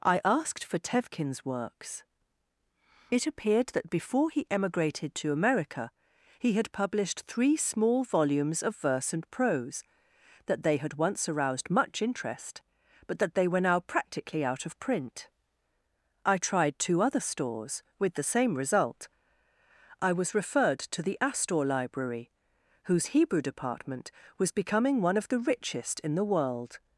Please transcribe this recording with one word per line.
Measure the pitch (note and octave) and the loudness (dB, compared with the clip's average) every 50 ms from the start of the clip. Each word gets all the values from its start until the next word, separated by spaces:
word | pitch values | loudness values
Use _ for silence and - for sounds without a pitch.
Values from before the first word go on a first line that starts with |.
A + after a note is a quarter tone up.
| - | 4
I | F#3 F3+ - - | 4 4 4 4
asked | F#3 A3+ D4+ D#4+ - - - - | 4 4 4 2 -4 -8 -8 -6
for | - - E3+ | -4 -4 -4
Tevkin's | - - - B3 A#3+ - - - D#3 C#3 C3 - _ | -4 0 0 0 0 -2 -6 -4 -4 -4 -4 -6 _
works. | C3+ B2+ B2 A#2 G#2 _ _ - - - - - _ _ _ _ _ _ _ _ _ _ _ _ _ _ _ _ _ _ _ _ _ | -6 -4 -4 -6 -8 _ _ -14 -14 -14 -14 -16 _ _ _ _ _ _ _ _ _ _ _ _ _ _ _ _ _ _ _ _ _
It | B3 B3 - | 0 0 0
appeared | D#4 - - G#3 G#3+ G#3 A3+ B3 - | -2 -6 -2 0 2 2 2 2 0
that | - - - - | -2 -6 -4 -2
before | - E3 - - - C4 D4+ D#4+ | -4 -4 -2 0 2 2 2 2
he | - D4+ - _ | 0 -4 -2 _
emigrated | G3+ G3 G3 F#3+ F3 F3 D#3+ D#3 - - E3 D3 _ | -2 0 0 0 0 0 0 0 0 -4 -8 -8 _
to | - - D3+ | -4 -2 0
America | C#3+ D3+ F#3 A#3+ C4+ A#3 D3+ _ - C3+ A2+ A#2 _ _ _ _ _ _ _ _ _ _ | 0 2 2 2 2 2 -2 _ -6 -8 -8 -8 _ _ _ _ _ _ _ _ _ _
he | - B3 | 0 2
had | F#3+ A3 A3 - | 2 2 0 -2
published | - - G3+ G3 - G#3 G3+ - - - | -2 -4 -2 0 0 -2 -2 -2 -4 -10
three | - - - A#3 B3 C#4 D#4 | -10 -8 -2 2 4 4 4
small | D#4 - - - G#3+ G#3+ A3+ A#3+ C4 C4 | 2 0 -2 0 2 4 4 4 2 0
volumes | - - E3 D3+ C#3+ C#3+ C#3+ D3 D3+ D#3+ - | 2 2 2 4 4 2 2 0 0 -2 -2
of | - - G#3+ | -2 -4 -4
verse | - - C#3+ C3 C3 - - | 0 0 0 0 0 0 -2
and | - E3 D#3+ _ | -4 -4 -6 _
prose, | - - B3+ A#3+ F3 C3 A#2+ C#3 - - - _ _ _ _ _ _ _ _ - - - _ | -4 -2 0 2 2 0 -2 -6 -10 -12 -14 _ _ _ _ _ _ _ _ -20 -20 -14 _
that | - F3 - | -4 -4 0
they | - D#3+ D3+ | 2 2 2
had | C3+ D3+ D3+ D3 | 2 0 -4 -2
once | C#3+ D#3+ F3+ G3+ - - - | 0 0 0 0 -2 -4 -2
aroused | D#3 D3+ C#3 C3+ C3 B2+ - - | -2 0 0 0 -2 -4 -4 0
much | F3 A#3+ - - - - | 2 2 2 0 -2 -4
interest, | G#3+ A#3+ B3 - - A#2+ A#2+ - - - - - _ _ _ _ _ _ _ _ - - | -2 -2 -4 -4 -6 -8 -8 -8 -12 -16 -16 -16 _ _ _ _ _ _ _ _ -10 -10
but | F3 - | -2 -2
that | G#3+ E3+ _ | -2 0 _
they | G3 F#3 F3+ | 2 2 2
were | F3 F#3 | 2 2
now | F#3 F#3 F3 F3 | 4 4 2 2
practically | - - - E4+ - _ - - - - - D#3 D3 | 0 0 -2 -2 -2 _ -10 -10 -10 -6 -4 -2 -2
out | B2+ C3 C3 - | -2 -2 -4 -6
of | E3 - _ | -10 -10 _
print. | - - B3+ F3+ C3 A#2 _ - - _ _ _ _ _ _ _ _ _ _ _ _ _ _ _ _ _ _ _ _ | -4 -2 -2 -2 -2 -6 _ -16 -18 _ _ _ _ _ _ _ _ _ _ _ _ _ _ _ _ _ _ _ _
I | F#3+ G3 | 2 2
tried | F3+ - - G#3 F3+ D#3+ D3 C#3+ _ | 2 2 0 2 4 2 2 2 _
two | - - F3 E3+ | 0 2 4 4
other | G#3 C4+ - E3 | 4 2 2 0
stores, | - - - - C#3+ B2 A2+ A2 A2 A2 - - _ _ _ _ | -2 -2 -4 -4 -4 -4 -4 -6 -8 -8 -10 -12 _ _ _ _
with | G3 F#3 - | -2 -2 -2
the | - | -2
same | - - - A#3 B3+ B3 E3 | -4 0 2 2 2 2 2
result. | B2+ C3+ - G#3 G3+ D#3 A#2 - _ - - _ _ _ _ _ _ _ _ _ _ _ _ _ _ - _ - _ | 0 0 2 2 2 2 2 -2 _ -20 -20 _ _ _ _ _ _ _ _ _ _ _ _ _ _ -20 _ -8 _
I | - F#3 | 0 0
was | F3 F3 F3+ - | 2 2 0 0
referred | - G#3+ F#3 - - D4 B3+ F3 C3+ - | -2 -2 -4 0 2 4 4 4 2 0
to | - - - - | -6 -8 -8 -4
the | E3 F#3+ G3 - | -4 -4 -2 0
Astor | - F#3+ - - - - F#3 D#3 C#3 | -2 -2 0 -4 -2 0 0 0 2
Library, | C#3 C3+ C3 B2 B2 - C#3 C3 B2 A#2+ A#2 A#2 _ _ _ _ _ _ _ _ _ _ _ _ | 2 0 0 -2 -2 -4 -4 -4 -4 -4 -6 -8 _ _ _ _ _ _ _ _ _ _ _ _
whose | - F3+ E3+ - | 0 0 0 0
Hebrew | - - D4 E4 - - D#3+ | 2 2 2 2 2 0 -2
department | C3+ C#3 - - - B2+ - - - - C3 B2 - - _ - - - _ _ | -2 -2 -6 -4 -6 -6 -6 -6 -8 -10 -10 -10 -10 -16 _ -20 -20 -20 _ _
was | F#3+ F3 | -2 0
becoming | _ G#3 F#3 - G3+ A3 A#3+ C#4 C#4 B3 | _ -2 -2 2 2 2 4 4 2 4
one | F3+ E3+ F#3+ | 4 4 2
of | G#3+ G3+ | 2 0
the | - B3+ A#3+ | 0 -2 0
richest | A#3+ D#4 - - - - - B2 - - - - | 2 0 0 0 -2 -6 -6 -6 -6 -6 -8 -4
in | - D#3 D3 | -2 0 0
the | F3 G#3 | 0 2
world. | G#3 G3 E3+ C#3 C3 B2 A#2+ A#2+ A#2+ - - _ _ _ | 2 2 2 2 0 -2 -4 -8 -10 -14 -20 _ _ _